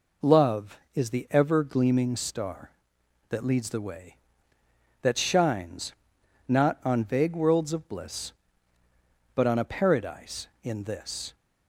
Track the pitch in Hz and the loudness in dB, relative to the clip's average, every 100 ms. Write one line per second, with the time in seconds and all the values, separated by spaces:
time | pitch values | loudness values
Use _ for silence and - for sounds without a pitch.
0 | _ _ 143 156 139 107 104 - _ - | _ _ 6 6 6 0 -8 -20 _ -6
1 | 117 123 113 143 143 160 143 131 127 127 | -4 -4 2 2 4 0 0 0 2 2
2 | 123 120 - - 98 85 - _ _ _ | 0 -4 -6 -8 -8 -10 -18 _ _ _
3 | _ _ _ 110 127 127 113 113 101 85 | _ _ _ -6 0 -2 -2 -8 -8 -12
4 | 92 _ _ _ _ _ _ _ _ _ | -16 _ _ _ _ _ _ _ _ _
5 | 127 120 - 185 165 107 85 87 - _ | 0 0 2 4 4 0 -6 -12 -14 _
6 | _ _ _ _ - 131 147 - 135 120 | _ _ _ _ 0 2 2 0 -2 -2
7 | 107 131 165 170 160 165 151 160 - 95 | 0 0 -2 0 2 2 0 -8 -8 -12
8 | 85 - - _ _ _ _ _ _ _ | -10 -12 -14 _ _ _ _ _ _ _
9 | _ _ _ - 120 117 117 - 190 139 | _ _ _ 0 2 0 -4 0 2 2
10 | 92 76 - - - _ 123 107 101 104 | 0 -14 -14 -14 -16 _ -10 -8 -8 -10
11 | - - - _ _ _ | -10 -12 -12 _ _ _